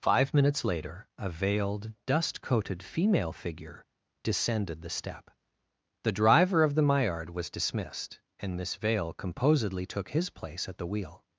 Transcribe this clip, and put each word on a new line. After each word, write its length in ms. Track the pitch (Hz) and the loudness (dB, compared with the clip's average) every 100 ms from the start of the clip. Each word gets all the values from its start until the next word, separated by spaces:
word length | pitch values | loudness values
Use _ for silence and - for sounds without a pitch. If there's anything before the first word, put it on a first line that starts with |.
Five 320 | - 107 139 | 4 4 4
minutes 320 | 147 139 143 | 4 4 2
later, 420 | 110 82 76 85 - - | 0 0 -4 -12 -16 -6
a 100 | 98 | -6
veiled, 640 | 80 98 104 101 104 110 - - | 0 2 2 0 -2 -8 -10 0
dust 340 | 147 - - | 0 0 -6
coated 400 | - 120 - 90 | 0 0 0 -8
female 500 | - - 208 165 85 | -4 0 2 2 0
figure 540 | 82 90 80 78 - _ _ _ _ | -4 -6 -6 -12 -14 _ _ _ _
descended 580 | - 104 - 113 92 80 | -4 -2 0 0 -2 -4
the 80 | 82 | -8
step; 400 | - 95 - - _ _ _ _ _ _ _ | -8 -8 -12 -18 _ _ _ _ _ _ _
the 100 | 117 | -2
driver 500 | 98 110 131 180 175 | 4 6 8 6 4
of 120 | 151 143 | 2 4
the 60 | |
Maillard 500 | 147 139 110 82 82 | 2 4 2 -2 -4
was 180 | 87 85 | -6 -6
dismissed, 720 | 85 - 110 85 - - - _ _ | -4 -4 -4 -6 -8 -12 -16 _ _
and 160 | 98 90 | -6 -4
Miss 200 | 90 - | -6 -2
Vale 360 | 110 110 82 | 0 0 -2
composedly 760 | - 92 - 135 156 107 90 92 | -4 -8 0 2 4 2 -2 -4
took 260 | - 90 | -6 -2
his 180 | 151 180 | -4 -4
place 400 | - 78 82 - | -8 -10 -8 -10
at 80 | 87 | -6
the 100 | 87 | -4
wheel. 380 | 104 85 - _ | -4 -4 -12 _